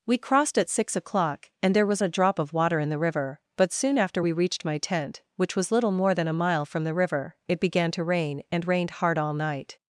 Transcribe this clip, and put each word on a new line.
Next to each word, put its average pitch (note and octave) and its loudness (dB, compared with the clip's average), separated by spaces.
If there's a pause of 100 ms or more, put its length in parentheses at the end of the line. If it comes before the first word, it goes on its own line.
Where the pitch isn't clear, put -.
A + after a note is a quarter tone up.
We B3 2
crossed C#4 0
at G3 0
six - -2
o'clock E3+ -2 (100)
and F#3+ 2
there G#3 6
was G3+ 0
a F#3 0
drop F#3+ 2
of D3+ -2
water E3 2
in D3+ 0
the D3+ -2
river, D3+ -2 (160)
but F#3+ 2
soon C#4 0
after F#3 0
we F3 2
reached F3 -2
my D3+ -2
tent, D3+ -4 (140)
which F#3 -2
was F#3 0
little A3+ 2
more F#3 2
than E3 0
a D#3+ 0
mile E3+ 0
from D#3 -4
the D#3+ -2
river, E3 -2 (120)
it C3+ -2
began E3+ 2
to F3 -4
rain D#3+ -2 (100)
and E3+ -2
rained F3+ 0
hard E3 0
all D3+ 0
night. D3+ -4 (160)